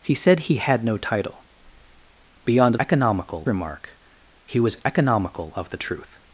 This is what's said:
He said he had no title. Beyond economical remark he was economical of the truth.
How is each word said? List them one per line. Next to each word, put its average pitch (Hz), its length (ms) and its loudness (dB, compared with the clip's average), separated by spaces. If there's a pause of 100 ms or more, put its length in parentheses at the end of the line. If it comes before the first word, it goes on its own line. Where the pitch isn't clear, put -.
He 143 140 0
said 180 260 4
he 151 140 0
had 120 280 0
no 113 140 0
title. - 460 -4 (1000)
Beyond 120 360 4
economical 113 680 0
remark 87 500 -6 (480)
he - 140 -2
was 117 260 0
economical 104 720 -2
of 90 160 -8
the - 60 -10
truth. - 420 -10 (160)